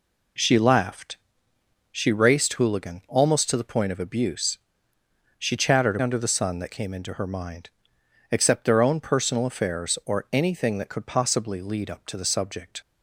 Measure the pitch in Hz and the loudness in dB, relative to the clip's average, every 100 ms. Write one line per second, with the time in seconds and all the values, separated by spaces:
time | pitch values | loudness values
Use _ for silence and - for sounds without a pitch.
0 | _ _ _ - - 117 117 127 92 - | _ _ _ -4 2 6 6 4 2 -10
1 | - - _ _ _ _ _ _ _ - | -18 -18 _ _ _ _ _ _ _ -2
2 | 131 107 113 143 - - 120 101 87 87 | 0 6 6 6 0 0 0 0 -6 -14
3 | _ 131 147 151 - 123 110 120 101 92 | _ 2 4 4 0 -2 -2 -2 -2 -4
4 | 92 113 113 73 - - _ _ _ _ | -6 -2 -2 -2 -6 -6 _ _ _ _
5 | _ _ _ _ - - - 135 123 101 | _ _ _ _ -6 -2 2 4 4 0
6 | 127 120 117 - 95 87 90 - 101 95 | -2 -2 -2 -2 -2 -4 -8 -8 -8 -8
7 | 92 92 95 95 87 85 - _ _ _ | -10 -8 -6 -6 -8 -12 -18 _ _ _
8 | _ _ _ 113 - 123 - 113 123 156 | _ _ _ 2 2 2 4 4 4 2
9 | - 135 - 117 127 - 98 85 87 - | 0 0 0 -2 -2 -2 -2 -2 -4 -6
10 | - 101 - 131 175 175 120 101 98 - | -2 -4 -2 0 0 0 -2 -2 -6 -8
11 | - 127 120 123 110 95 98 107 95 85 | -2 0 0 -2 -4 -8 -6 -6 -6 -10
12 | - 98 90 - 95 90 82 - _ _ | -12 -6 -4 -2 -4 -8 -14 -18 _ _